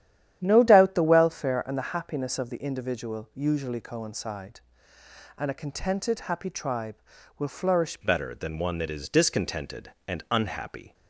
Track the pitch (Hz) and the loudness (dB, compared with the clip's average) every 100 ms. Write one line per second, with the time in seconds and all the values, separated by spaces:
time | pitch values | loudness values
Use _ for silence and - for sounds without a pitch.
0 | _ _ _ _ 180 220 233 196 190 180 | _ _ _ _ 4 6 10 10 8 4
1 | 160 165 165 - 135 127 - 135 - 170 | 6 6 6 2 -2 -2 -2 -6 -4 -8
2 | - 147 127 - 120 131 139 131 123 120 | -6 -6 -4 -4 -6 -6 -6 -4 -4 -6
3 | 117 110 113 135 147 147 135 120 - 117 | -6 -8 -10 -4 -2 0 -2 -6 -6 -10
4 | 110 110 117 104 95 - _ _ _ - | -8 -8 -8 -8 -12 -18 _ _ _ -20
5 | - - - - 143 135 147 - 190 196 | -20 -20 -20 -6 -6 -6 -8 -6 -4 -2
6 | - 226 - 175 185 - 143 120 110 - | -2 -4 -4 -6 -6 -6 -4 -4 -6 -12
7 | _ - - _ 143 - 185 180 160 - | _ -20 -20 _ -8 -4 0 0 0 -4
8 | 95 82 65 60 80 78 87 85 78 76 | 0 0 -2 -6 -6 -4 -2 -2 -4 -6
9 | 73 151 165 117 85 78 71 60 - _ | 2 2 2 0 -2 -6 -8 -12 -16 _
10 | - 90 - 117 104 - - 55 50 _ | -10 -10 -2 -2 -2 -6 -10 -14 -18 _